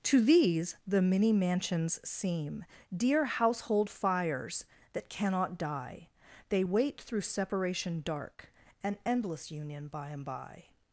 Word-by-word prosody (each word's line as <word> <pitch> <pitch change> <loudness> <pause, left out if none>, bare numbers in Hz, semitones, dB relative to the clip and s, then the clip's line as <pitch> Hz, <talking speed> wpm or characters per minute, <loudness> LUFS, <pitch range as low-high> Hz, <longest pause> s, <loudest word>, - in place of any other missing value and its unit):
To 275 - +7
these 180 - +5
the 195 0 +4
many 190 +4 +5
mansions 180 -4 +1
seem 170 -5 -4 0.3
Dear 275 - +4
household 230 -4 +2
fires 180 -9 -1 0.3
that - - -7
cannot 185 -3 -1
die; 150 +1 -6 0.4
They 195 -3 +3
wait 215 +10 +1
through 215 -6 -3
separation 185 -3 -2
dark 155 -2 -7 0.3
An 200 +1 -3
endless 225 -11 -2
union 150 -1 -9
by 145 -1 -9
and 145 -1 -9
by. 135 -1 -10
185 Hz, 125 wpm, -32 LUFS, 165-210 Hz, 0.4 s, To